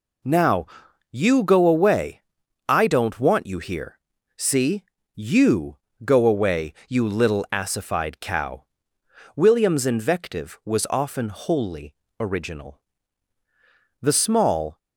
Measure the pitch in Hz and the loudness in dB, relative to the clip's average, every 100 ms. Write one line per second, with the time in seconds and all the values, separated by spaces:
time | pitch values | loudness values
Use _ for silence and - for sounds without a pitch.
0 | _ _ 123 165 160 95 78 - _ _ | _ _ -2 0 2 0 -4 -20 _ _
1 | _ 117 202 269 190 190 175 160 208 127 | _ -2 2 2 4 4 6 4 2 2
2 | 73 - _ _ _ _ - 143 220 147 | -4 -12 _ _ _ _ -2 0 2 2
3 | 117 104 139 208 - 90 82 82 64 _ | 0 0 0 0 -2 -10 -6 -8 -8 _
4 | _ _ _ - - 135 131 202 _ _ | _ _ _ -8 -2 0 0 -2 _ _
5 | _ - 107 214 269 107 71 71 _ _ | _ -14 -2 2 4 2 -2 -14 _ _
6 | 110 131 117 101 104 85 78 - _ 127 | 2 4 4 2 0 0 -4 -12 _ -2
7 | 113 101 117 101 - 101 95 - - 90 | -2 2 2 2 -2 -6 -4 -8 -4 -4
8 | 78 78 - 87 71 65 _ _ _ _ | -4 -8 -6 -6 -6 -12 _ _ _ _
9 | _ _ - - 202 240 208 151 127 117 | _ _ -16 2 4 4 2 2 0 -2
10 | 110 180 - 85 71 - - 110 - 127 | -2 -4 -4 -10 -10 -16 -4 -4 -2 -4
11 | 143 - 110 95 - 160 104 78 73 _ | -4 -6 -8 -8 -2 -2 -2 -8 -14 _
12 | _ _ 107 92 80 76 69 - _ _ | _ _ -4 -4 -6 -12 -14 -20 _ _
13 | _ _ _ _ _ _ _ _ _ _ | _ _ _ _ _ _ _ _ _ _
14 | 135 143 - 226 165 82 78 - _ | -2 0 0 2 2 0 -4 -10 _